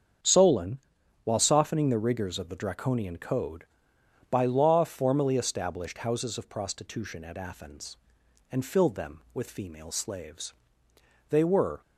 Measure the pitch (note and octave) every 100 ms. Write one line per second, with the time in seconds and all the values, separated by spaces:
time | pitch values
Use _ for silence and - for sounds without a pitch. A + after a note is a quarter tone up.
0 | _ _ - F3+ F#3+ A#2 F2+ C3 _ _
1 | _ _ - A2 - D3+ D3+ D#3 D3 A2+
2 | A2+ A#2 G2 F2 F2 F#2 G2+ - C3 B2
3 | F#2+ E2+ - C3 D2+ E2 - _ _ _
4 | _ _ _ B2 B2 B2+ D3+ E3 E3 -
5 | C3 C#3 C#3 C3 - - F2+ F2 E2+ -
6 | A#2 A#2+ B2 G#2 - - G2 - - A#2+
7 | G2 F2 E2 E2+ F#2 F2+ D2 C#2+ - -
8 | _ _ _ _ _ C3 B2+ G3 E3 F#2+
9 | D2+ D2+ - C3 A#2+ - F#2+ D#2 D#2+ -
10 | - F#2+ D#2 D2 - _ _ _ _ _
11 | _ _ _ D3+ E3 F#3+ G2 D2 _